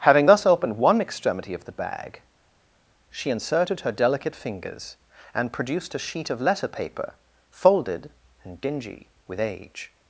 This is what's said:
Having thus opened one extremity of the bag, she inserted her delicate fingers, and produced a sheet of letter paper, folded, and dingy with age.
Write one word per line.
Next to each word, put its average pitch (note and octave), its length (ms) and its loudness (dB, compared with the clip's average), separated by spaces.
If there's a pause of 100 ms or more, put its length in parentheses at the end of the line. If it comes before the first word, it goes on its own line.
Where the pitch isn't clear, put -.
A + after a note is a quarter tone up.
Having C#3+ 260 6
thus G3+ 200 8
opened C3+ 320 2
one F#3 240 4
extremity F#2+ 520 -4
of E2 120 -10
the - 80 -16
bag, - 480 -8 (880)
she - 220 -6
inserted E3 480 0
her B2 120 -2
delicate B2+ 440 0
fingers, F2+ 640 -12 (340)
and A#2+ 220 -4
produced C3 400 -6
a C#3 40 -6
sheet - 300 -8
of A#2+ 100 -4
letter C#3+ 300 -2
paper, - 460 -8 (340)
folded, A2+ 640 2 (340)
and F2+ 160 -14
dingy C3+ 480 -8 (180)
with F#2 140 -8
age. F2+ 500 -6 (180)